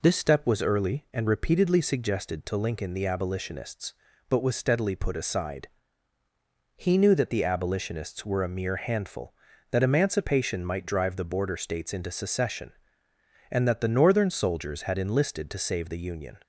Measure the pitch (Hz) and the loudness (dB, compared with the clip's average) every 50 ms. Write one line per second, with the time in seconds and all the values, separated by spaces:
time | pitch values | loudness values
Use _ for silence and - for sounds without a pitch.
0 | - 165 180 - - - 151 151 - - - - 80 85 104 104 98 90 117 147 | 6 4 4 4 4 4 4 4 4 0 0 2 2 2 2 2 2 0 -2 -4
1 | _ _ - 113 113 107 107 - - - 160 165 196 175 175 175 147 - 147 123 | _ _ -6 -2 2 2 2 2 2 0 2 2 4 4 4 2 2 0 -4 -2
2 | 117 104 101 95 - - 82 78 - - - 101 104 117 117 - 101 90 87 95 | 0 -2 -2 -2 -4 -8 -10 -10 -6 -4 -2 -2 0 -2 -2 -2 -4 -4 -2 -2
3 | 98 95 92 92 95 92 95 92 - - 80 69 - - - _ - - _ _ | -2 -2 0 -2 -2 -2 -2 -4 -6 -8 -10 -10 -12 -14 -14 _ -14 -14 _ _
4 | _ _ _ _ _ _ 127 123 127 131 120 - - - 120 117 113 101 92 - | _ _ _ _ _ _ 0 2 2 0 -2 0 0 0 0 2 0 -2 -2 0
5 | - - 87 78 - - - 98 82 76 71 67 - - _ _ _ _ _ _ | -2 -2 -2 -2 -6 -2 -2 -2 -2 -2 -8 -10 -12 -16 _ _ _ _ _ _
6 | _ _ _ _ _ _ _ _ _ _ _ _ _ _ _ _ - 180 180 190 | _ _ _ _ _ _ _ _ _ _ _ _ _ _ _ _ 0 2 4 6
7 | 196 208 196 147 120 - 127 110 82 87 90 87 90 90 92 92 - - 85 80 | 8 6 6 6 4 0 0 0 0 0 0 0 0 -2 -2 -2 -4 -6 -8 -8
8 | 73 - - - - 101 98 98 92 87 90 92 92 92 95 - - - 117 107 | -8 -8 -12 -12 -4 -2 0 0 0 -2 -2 -4 -2 -2 -4 -4 -4 -4 -4 -4
9 | 98 - - - 60 - _ _ _ _ - _ _ _ - 123 127 127 139 156 | -4 -6 -10 -12 -12 -12 _ _ _ _ -20 _ _ _ 2 2 4 4 4 4
10 | 185 196 - 208 - - 143 135 120 - - 92 90 90 90 95 90 - 101 95 | 4 4 2 -2 0 2 0 2 2 0 -4 -4 -4 -4 -4 -4 -4 -2 0 0
11 | 92 95 92 95 90 82 87 95 98 95 90 - - - 87 85 82 - - 92 | 0 0 -2 -4 -6 -2 -2 -2 -2 -2 -4 -6 -4 -6 -6 -6 -4 -6 -6 -6
12 | 90 90 - - 104 95 - - 127 110 - - - 58 _ _ _ _ _ _ | -6 -8 -8 -8 -6 -6 -2 -2 -2 -4 -4 -8 -12 -14 _ _ _ _ _ _
13 | _ _ _ _ _ _ _ _ _ _ - 123 123 123 113 - - 110 113 123 | _ _ _ _ _ _ _ _ _ _ 0 2 2 2 2 2 0 2 4 6
14 | 151 180 196 208 208 185 - - - 92 85 78 76 73 73 - - - 92 95 | 6 6 6 4 2 0 0 0 0 0 0 -2 -4 -6 -8 -6 -4 -4 -2 -2
15 | 95 98 110 131 143 - - - 76 - - 98 - - 98 87 82 85 87 85 | -2 0 0 0 0 0 -4 -8 -8 -8 -8 -8 -4 -2 -2 -4 -2 -4 -6 -6
16 | 87 90 85 80 73 60 57 - - | -6 -6 -8 -8 -10 -14 -16 -18 -20